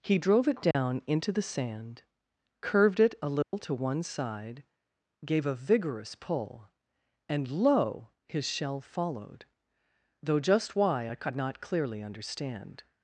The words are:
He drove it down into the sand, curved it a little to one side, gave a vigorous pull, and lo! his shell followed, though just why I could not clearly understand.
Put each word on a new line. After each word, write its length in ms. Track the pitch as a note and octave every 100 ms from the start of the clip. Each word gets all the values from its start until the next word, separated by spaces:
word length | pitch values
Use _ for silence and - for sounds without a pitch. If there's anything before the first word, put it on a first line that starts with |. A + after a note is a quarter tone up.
He 140 | - G3
drove 300 | F#3 G#3+ C4
it 140 | -
down 400 | F3 C#3+ B2+ B2+
into 260 | - D#3 -
the 120 | G3+
sand, 580 | - - B2 A2 A2+ A#2 _ _ _ _ _ _
curved 400 | - G3+ G#3 F#3+
it 140 | A3+ -
a 80 | D3
little 300 | C#3+ - G3+
to 140 | -
one 280 | B2+ C3 C#3+
side, 640 | E3+ - B2 G#2+ A2 B2+ - _ _ _ _ _
gave 200 | D3 D#3+
a 100 | C#3+
vigorous 600 | B2+ C3+ A3+ E3+ A2+ G#2+
pull, 540 | - - D#3 G#2 - G#2 _ _ _ _ _ -
and 240 | D3 B2+
lo! 560 | D3+ B3+ C4+ A2+ - A#2 _
his 220 | _ D#3 -
shell 320 | - C#3+ C#3
followed, 640 | - - F3 A#2+ G#2 - - _ _ _ _ _ _ _
though 180 | D3 D3+
just 360 | C#3+ G#3 - G3
why 320 | G3+ C3+ A2+
I 80 |
could 220 | A#2+ D3 B2+
not 240 | C3 -
clearly 420 | - F3 C3+ G#2+
understand. 800 | G#2 G#2 - - C#3 A2 G2+ B2+ _ _